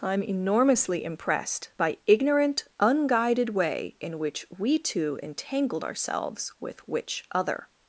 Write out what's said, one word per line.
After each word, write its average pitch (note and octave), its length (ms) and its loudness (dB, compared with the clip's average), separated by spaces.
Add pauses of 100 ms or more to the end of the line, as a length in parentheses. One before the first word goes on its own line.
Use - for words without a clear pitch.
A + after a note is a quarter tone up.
I'm G3 200 0
enormously G3 800 2
impressed - 720 -4
by E3 200 0 (100)
ignorant, C#4+ 600 4 (120)
unguided A#3+ 720 2
way E3+ 500 -2
in E3 200 -8
which D3+ 260 -4 (100)
we B3 220 2
two D#3 460 -2
entangled C4 600 -4
ourselves - 800 -6
with - 300 -12
which - 420 -4
other. F3 380 -4 (200)